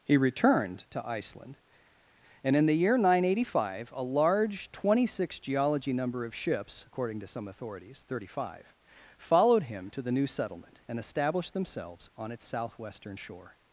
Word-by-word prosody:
He 145 - +6
returned 115 -7 +3
to - - -7
Iceland, - - -8 0.9
and 135 +1 +4
in 150 +1 +6
the 155 - +5
year 185 +10 +4
nine 180 -5 +6
hundred 180 - +4
eighty 240 +5 +1
five 115 +5 -9
a 130 - -5
large 180 - +2
twenty 215 +3 +2
six 180 -5 -3
GEOLOGY 140 0 0
number 125 -1 -2
of 115 -1 -8
ships, - - -4
according 115 -5 -5
to 100 - -12
some 105 0 -8
authorities, 95 - -12
thirty - - -7
five, - - -9 0.4
followed 225 +5 +6
him 100 -6 -10
to 135 - -8
the 125 -1 -3
new 135 +2 +2
settlement - - -7
and 115 0 -5
established 155 +8 -2
themselves 90 - -7
on 110 0 -8
its 120 - -11
southwestern 110 -4 -8
shore. 100 - -14
135 Hz, 170 wpm, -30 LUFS, 115-180 Hz, 0.9 s, He